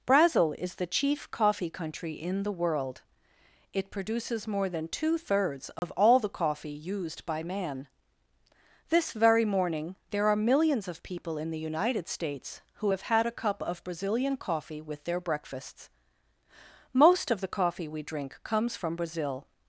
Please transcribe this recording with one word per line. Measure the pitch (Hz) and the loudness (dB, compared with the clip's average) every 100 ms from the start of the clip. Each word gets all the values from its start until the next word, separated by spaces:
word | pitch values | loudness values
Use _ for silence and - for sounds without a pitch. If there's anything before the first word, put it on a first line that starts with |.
BRAZIL | - 269 330 233 160 | 6 6 6 4 2
is | - 180 | 0 -8
the | - 180 | -4 -4
chief | - 277 285 - | 0 0 -2 -6
coffee | - 208 208 170 | 2 2 2 -6
country | - 160 - 165 | -4 -8 -6 -8
in | 151 170 196 | -6 -4 -2
the | 196 | -2
world. | 180 170 151 135 127 _ _ _ _ _ _ _ | -2 0 0 -2 -8 _ _ _ _ _ _ _
It | 196 190 | -6 -4
produces | 208 185 226 - 226 220 | -6 -4 -4 -2 -6 -2
more | 202 190 | -2 0
than | 170 160 | -2 -4
two | - 311 330 | -2 0 0
thirds | - 202 185 139 - | 0 2 2 -2 -10
of | - 170 | -8 -6
all | - 214 254 | 4 6 6
the | 208 | 2
coffee | - 160 147 156 | 0 0 0 -8
used | 147 156 202 165 - | -8 -6 -4 -6 -8
by | - 156 | -6 -4
man. | 165 196 170 135 139 _ _ _ _ _ _ _ _ _ _ | -4 -4 -4 -6 -10 _ _ _ _ _ _ _ _ _ _
This | 339 - | 0 0
very | 214 226 226 | 4 6 6
morning | 220 196 180 156 160 190 _ | 4 2 2 0 -6 -10 _
there | 208 208 | 0 2
are | |
millions | 214 220 277 320 254 190 | 2 4 4 4 2 -2
of | 165 | -10
people | - 180 - 156 | -8 -8 -4 -4
in | 160 | -4
the | 160 | -4
United | 156 156 214 226 165 | -4 -2 -2 -2 -6
States | - 151 143 - - _ | -6 -4 -4 -10 -18 _
who | _ 208 | _ 0
have | 190 | 0
had | - 226 233 | 2 0 0
a | 233 | -2
cup | 220 202 | -4 -2
of | 190 175 | -4 -6
Brazilian | - 170 196 233 269 269 | -8 -4 -2 0 0 -2
coffee | - 160 - 151 | -2 -4 -4 -10
with | 156 147 | -8 -6
their | - 175 | -4 -2
breakfasts. | 175 151 - 135 - - - _ _ _ _ _ _ - - - _ | 0 -2 -4 -10 -10 -18 -20 _ _ _ _ _ _ -20 -20 -20 _
Most | 247 311 359 - | 8 8 8 0
of | 202 | -2
the | 190 | -2
coffee | - 175 - 156 | 0 0 0 -6
we | 156 | -6
drink | 147 151 139 - | -6 -6 -6 -10
comes | - 214 233 - | -2 0 0 -2
from | 165 165 | -4 -2
Brazil. | 170 165 147 135 - _ | -4 -2 -2 -4 -10 _